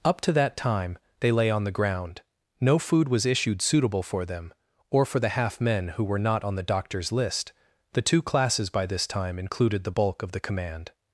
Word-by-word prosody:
Up 175 +2 +3
to 180 - +2
that 145 -4 +2
time 95 -8 -2 0.2
they 120 - +3
lay 115 -1 +4
on 105 -1 0
the 100 - -2
ground. 95 -3 -2 0.4
No 135 +5 +5
food 160 -1 +3
was 120 -3 +2
issued 115 -6 +1
suitable 120 -7 +3
for 95 0 -4
them, 85 -1 -9 0.4
or 140 0 +4
for 135 - -1
the 115 -3 +1
half 120 -2 -2
men 105 -7 0
who 85 +7 -3
were 100 -1 -1
not 110 0 +1
on 100 -1 -3
the 95 - -4
doctor's 95 -1 -3
list; 120 -4 -1 0.4
the - - +2
two 165 0 +4
classes 110 -9 +1
by 95 0 -1
this 90 -2 -1
time 90 -3 -4
included 100 +2 0
the 110 - -4
bulk 100 -3 -1
of 90 - -7
the 95 - -5
command. 90 -4 -7
105 Hz, 215 wpm, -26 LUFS, 95-125 Hz, 0.4 s, No